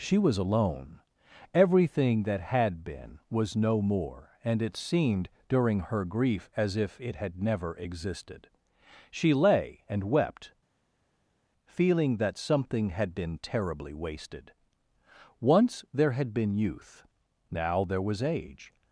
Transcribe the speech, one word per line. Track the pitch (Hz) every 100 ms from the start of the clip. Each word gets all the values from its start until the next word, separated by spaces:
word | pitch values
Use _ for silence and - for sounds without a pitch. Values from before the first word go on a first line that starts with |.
She | - 202
was | 190 101
alone. | 92 110 101 67 67 82 _ _ _ - -
Everything | 170 190 185 175 - 131 110
that | 104 101
had | 87 127 113 82
been | 82 67 62 - _
was | 113 107
no | 107 110 110
more | 101 98 73 64 - _
and | 117 113
it | 113
seemed | - - 170 143 98 87 _ _
during | 131 117 104
her | 87 107
grief | 90 104 131 98 - -
as | 104
if | 101 101 -
it | 120 -
had | 101 90
never | 107 107 87 80
existed. | 87 85 92 85 - - - _ _ _ _ - -
She | - 165
lay | 139 190 139 64 - _
and | 104
wept, | 98 143 107 - - _ _ _ _ _ _ _ _ _ _ _
feeling | _ - 180 170 147 110
that | 104 -
something | - 147 127 117 104
had | 87 101
been | 90 82 80
terribly | - 117 92 76 71
wasted. | 76 82 78 - 87 - _ _ _ _ _ _ - - _
Once | 120 175 240 - -
there | 127 151
had | 123 127
been | 113 104
youth. | 101 104 73 - - _ _ _ _ _
Now | 87 82 90
there | 90 95
was | 98 101
age. | 139 160 73 71 - _ _